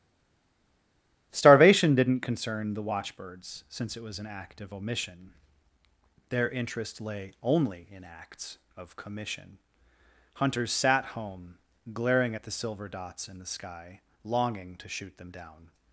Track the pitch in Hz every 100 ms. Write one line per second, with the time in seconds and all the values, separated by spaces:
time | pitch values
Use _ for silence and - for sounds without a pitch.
0 | _ _ _ _ _ _ _ _ _ _
1 | _ _ _ - 147 139 175 202 165 131
2 | 127 127 - 113 - 110 107 104 104 101
3 | 98 - 92 90 - - _ - 113 117
4 | 113 98 107 101 - - 98 98 104 120
5 | - 87 92 - _ _ _ _ _ _
6 | _ _ _ 123 120 127 113 - 107 -
7 | 107 104 95 - 120 165 127 87 87 95
8 | 90 82 - - - - _ - 87 -
9 | 104 104 104 - 95 101 _ _ _ _
10 | _ _ _ - 135 120 117 - 135 -
11 | - - 104 92 87 87 _ _ - 110
12 | 120 127 120 110 - - 117 98 101 92
13 | 90 - - 92 92 - 95 85 87 101
14 | _ _ 104 120 123 104 92 90 98 -
15 | 98 - 90 90 82 78 82 _ _